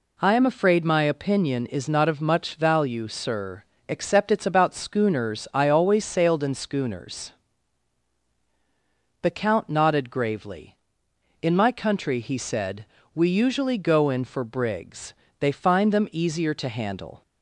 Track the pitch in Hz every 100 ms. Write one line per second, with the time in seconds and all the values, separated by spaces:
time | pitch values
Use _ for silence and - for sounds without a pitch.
0 | _ _ 185 233 254 - 190 175 165 156
1 | 151 143 - 202 160 123 120 139 127 151
2 | 151 147 156 165 - - 160 160 143 117
3 | 110 - - 110 98 92 _ _ - 151
4 | - 202 - 208 190 185 180 - - 208
5 | 208 143 113 107 - 135 147 151 185 214
6 | - - 170 160 139 135 - 143 127 95
7 | - - - _ _ _ _ _ _ _
8 | _ _ _ _ _ _ _ _ _ _
9 | _ _ 175 - 208 220 - 151 156 151
10 | 127 131 113 107 101 85 - _ _ _
11 | _ _ _ _ 165 175 226 247 214 196
12 | - 123 113 131 - 117 95 101 - _
13 | _ 151 175 185 254 254 262 240 170 156
14 | 147 127 127 139 117 127 120 92 - -
15 | - _ _ _ 143 139 185 180 214 208
16 | 214 160 170 156 156 147 135 113 104 92
17 | 82 - _ _